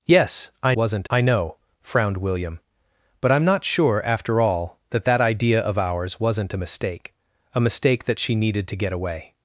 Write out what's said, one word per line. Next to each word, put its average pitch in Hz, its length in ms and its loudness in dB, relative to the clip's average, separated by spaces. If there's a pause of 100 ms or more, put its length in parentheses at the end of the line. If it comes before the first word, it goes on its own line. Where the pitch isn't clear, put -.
"Yes, - 460 2 (120)
I 127 120 2
wasn't, 107 360 -2
I 123 120 2
know," 113 360 0 (240)
frowned 101 360 0
William: 90 420 -4 (640)
"but 127 100 2
I'm 147 140 2
not 190 200 0
sure, 123 400 2
after 113 360 0
all, 90 380 -2 (120)
that 113 140 -2
that 123 160 2
idea 113 400 2
of 98 180 -2
ours 90 400 -4
wasn't 107 340 -2
a 98 40 -4
mistake, 90 580 -6 (400)
a 123 80 2
mistake 123 440 2
that 113 140 -2
she - 160 -2
needed 107 320 -2
to - 80 -8
get 95 180 -4
away." 87 400 -8 (120)